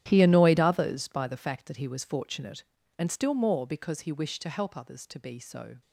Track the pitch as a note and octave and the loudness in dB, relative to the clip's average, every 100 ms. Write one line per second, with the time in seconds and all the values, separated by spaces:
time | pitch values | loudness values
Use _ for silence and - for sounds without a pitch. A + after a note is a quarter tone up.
0 | - G3 F3+ F3 E3+ E3 E3 F3 D#3+ C3+ | 4 6 8 8 8 6 4 2 -2 -6
1 | - C#3 B2+ B2+ D3 C3 - B2+ C3+ C3 | -8 -8 -8 -8 -8 -10 -12 -10 -8 -10
2 | - C#3 - - G2 - _ _ _ - | -8 -8 -8 -12 -12 -16 _ _ _ -6
3 | E3+ - C#4 C#4 A3+ D#3+ B2+ D3+ - D3+ | -6 -2 -2 0 0 0 -4 -8 -8 -8
4 | - D3 D#3 - E3+ D3+ G3+ C3+ A#2+ B2+ | -8 -6 -8 -8 -10 -6 -8 -8 -16 -18
5 | - C3+ B2+ A#2+ - B2 A2 B2 _ | -18 -16 -14 -16 -14 -14 -14 -18 _